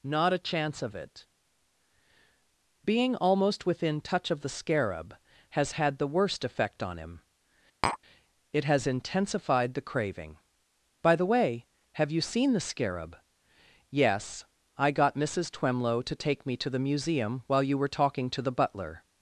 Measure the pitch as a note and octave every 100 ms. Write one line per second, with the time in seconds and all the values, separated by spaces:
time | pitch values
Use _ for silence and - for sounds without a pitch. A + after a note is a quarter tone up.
0 | C#3 D3+ F3 F3+ - E3+ D3+ - A#2+ G2
1 | D2 - - _ _ _ _ _ _ _
2 | _ _ _ _ _ _ _ _ - A3+
3 | B3+ A#3+ F3+ G3 G3 G#3 F#3 E3 D#3+ D3+
4 | - F#3 - D3+ C#3 - - D#3 A2+ E2
5 | E2 - _ - _ - C#3+ - D3 C#3
6 | C#3+ D#3+ G3 - B2+ - A2 - G2 E2+
7 | D#2+ E2+ _ _ _ _ _ _ - -
8 | - - _ _ _ D3 C#3+ C#3+ C#3 B2+
9 | - F#3 G3 G3 - B2+ B2 B2+ - C3
10 | G2+ F#2 D#2 D#2 _ _ _ _ _ _
11 | E3 E3+ F#3 A#3+ F3 A#2 _ _ _ -
12 | D3+ D#3+ - A3+ C#4 G#3+ - - A2 F2+
13 | E2 E2 _ _ _ _ _ _ _ C#3
14 | B2 G2+ - - - _ _ - C#3+ C#3+
15 | C#3+ C#3 D3+ - E3+ - C3+ B2 A#2+ A#2
16 | - - D3+ C#3 C#3 B2 C#3 B2+ C3+ D3
17 | C#3 D3+ G#2+ B2+ - C3+ C#3 C#3 C#3 -
18 | C#3+ - B2+ - B2+ B2 C3+ G2+ D#2+ F2
19 | _ _